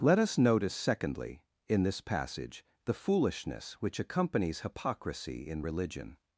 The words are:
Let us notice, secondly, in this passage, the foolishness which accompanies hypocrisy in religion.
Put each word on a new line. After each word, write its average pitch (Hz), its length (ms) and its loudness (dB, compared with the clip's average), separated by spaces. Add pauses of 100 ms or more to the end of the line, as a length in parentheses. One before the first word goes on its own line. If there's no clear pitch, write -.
Let 160 140 8
us 220 180 2
notice, 113 380 6
secondly, 67 680 -2 (240)
in 101 160 4
this 95 180 0
passage, 67 640 -6 (200)
the 113 80 0
foolishness 101 800 0
which - 260 -4
accompanies 110 640 0
hypocrisy 71 840 -6
in 80 140 -4
religion. 76 600 -4 (200)